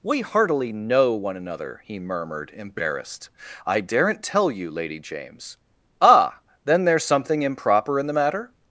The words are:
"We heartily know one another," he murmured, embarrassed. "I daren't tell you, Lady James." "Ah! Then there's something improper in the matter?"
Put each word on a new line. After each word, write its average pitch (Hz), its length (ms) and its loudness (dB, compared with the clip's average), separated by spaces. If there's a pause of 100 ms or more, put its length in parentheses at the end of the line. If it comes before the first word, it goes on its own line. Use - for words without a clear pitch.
"We 254 180 -2
heartily 147 520 0
know 120 400 2
one 98 240 -4
another," 78 480 -10
he 104 140 -10
murmured, 82 560 -6
embarrassed. 82 760 -8 (360)
"I 101 160 0
daren't 135 420 -2
tell 190 260 0
you, 92 220 -6
Lady 80 280 -6
James." - 580 -14 (440)
"Ah! 175 380 6 (260)
Then 175 200 2
there's 165 180 2
something 147 380 0
improper 139 580 2
in 143 80 -4
the 147 60 -6
matter?" 151 400 -2 (160)